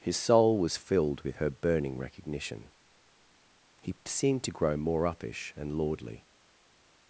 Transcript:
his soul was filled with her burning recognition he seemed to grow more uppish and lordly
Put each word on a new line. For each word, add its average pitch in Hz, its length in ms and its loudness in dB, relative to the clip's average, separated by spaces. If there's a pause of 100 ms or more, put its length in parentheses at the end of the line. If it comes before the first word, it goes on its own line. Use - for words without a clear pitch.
his 87 160 -2
soul 113 400 6
was 85 200 0
filled 76 440 2
with 67 140 -6
her 76 160 -2
burning 71 480 0
recognition 69 720 -10 (1120)
he 92 100 -6 (120)
seemed 135 400 0
to - 60 -4
grow 78 240 0
more 80 300 0
uppish - 500 -6
and 73 180 -6
lordly 73 520 -4 (840)